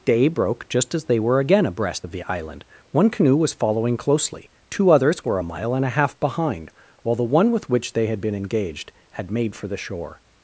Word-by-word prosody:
Day 120 +4 +4
broke 135 -6 -2
just 125 +5 0
as 160 - -4
they 120 -2 +2
were 120 +4 +2
again 190 +9 +4
abreast 90 - -4
of - - -10
the - - -8
island. 80 -3 -7 0.3
One 220 +4 +4
canoe 140 - +4
was 155 -1 +2
following 115 +2 0
closely, 145 +5 -1 0.2
two 190 -3 +3
others 150 +2 +4
were 95 - 0
a - - -3
mile 85 +7 -5
and 130 +1 0
a - - 0
half 140 +1 0
behind, 145 - -3 0.3
while 115 +1 0
the 120 - -1
one 155 - +4
with 230 -9 -2
which 125 -2 -1
they 115 -1 +1
had 110 -3 -4
been 110 -1 -3
engaged 100 -5 -5 0.2
had 90 - -10
made 115 -1 -2
for - - -9
the - - -6
shore. - - -9
125 Hz, 225 wpm, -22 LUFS, 110-150 Hz, 0.3 s, Day